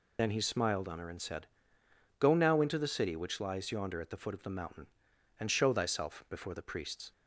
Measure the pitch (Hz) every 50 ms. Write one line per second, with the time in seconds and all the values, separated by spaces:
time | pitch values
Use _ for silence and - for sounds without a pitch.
0 | _ _ _ - 113 110 104 110 104 - - 127 117 110 104 95 95 92 82 85
1 | 85 85 85 87 - - 85 78 76 _ _ _ _ _ _ _ _ _ _ _
2 | _ _ _ _ - 139 160 170 165 160 160 151 151 147 165 156 147 - - -
3 | 113 92 80 80 87 90 - - 104 95 95 95 95 - 113 107 98 95 90 82
4 | 82 _ - - - 107 98 98 - 101 95 92 85 - - - 73 - _ _
5 | _ _ _ _ _ _ _ _ 110 107 - - 143 135 120 101 87 87 - -
6 | 82 76 - - - _ 92 - - 98 87 - - - - 85 73 - - -
7 | - - _ _ _